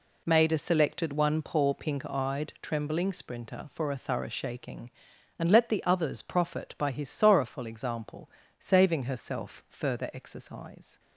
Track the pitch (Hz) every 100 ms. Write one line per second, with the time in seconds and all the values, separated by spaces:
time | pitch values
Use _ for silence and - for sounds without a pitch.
0 | _ _ - 160 160 156 - 160 151 -
1 | 160 147 147 156 - 156 139 143 - 139
2 | - 139 135 139 151 - - 151 147 156
3 | 190 - - 120 113 - - - 151 139
4 | - 127 123 - 131 120 - 120 117 _
5 | - _ _ - 170 208 240 214 - 180
6 | 151 117 - 180 170 - - - 143 123
7 | 143 - 214 180 123 - 117 113 127 117
8 | 110 107 - - _ _ - 185 185 160
9 | 127 131 - 123 107 - _ - 143 120
10 | 131 127 - 156 - 120 107 - - -
11 | _